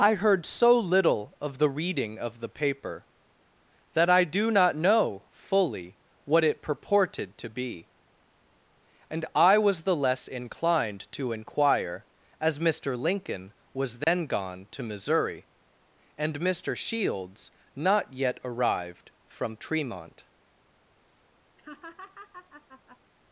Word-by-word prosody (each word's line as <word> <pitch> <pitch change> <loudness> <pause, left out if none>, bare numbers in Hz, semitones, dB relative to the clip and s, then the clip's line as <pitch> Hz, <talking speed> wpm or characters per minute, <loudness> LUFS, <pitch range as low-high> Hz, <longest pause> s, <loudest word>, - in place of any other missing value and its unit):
I 210 +2 +6
heard 195 -4 +2
so 240 0 +7
little 180 - +1
of 140 -2 -7
the 150 0 +4
reading 140 -7 -3
of 120 0 -7
the 115 -1 -7
paper, 140 -2 -4 0.9
that 170 +2 +4
I 180 0 +7
do 200 +7 0
not 185 -6 +4
know 175 - +2
fully 135 - -2 0.3
what 165 +3 +4
it 155 - +1
purported 155 - -1
to 115 - -8
be; 120 -8 -7 1.2
and 160 0 -4
I 190 +5 +7
was 200 -5 +2
the 185 +2 +1
less 130 -4 +1
inclined 125 - -2
to 125 -4 -4
inquire, 110 -3 0 0.3
as 160 -2 +1
Mister 155 -5 0
Lincoln 120 - -4 0.2
was 130 -3 -3
then 165 +4 +1
gone 95 -6 -5
to - - -7
Missouri, 105 -4 -2 0.7
and 155 0 -3
Mister 180 -1 0
Shields 100 - -1 0.2
not 190 +7 +1
yet 130 -1 -2
arrived 120 -8 -3 0.2
from 110 - -6
Tremont. 150 +1 -6
150 Hz, 115 wpm, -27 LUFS, 115-180 Hz, 1.2 s, so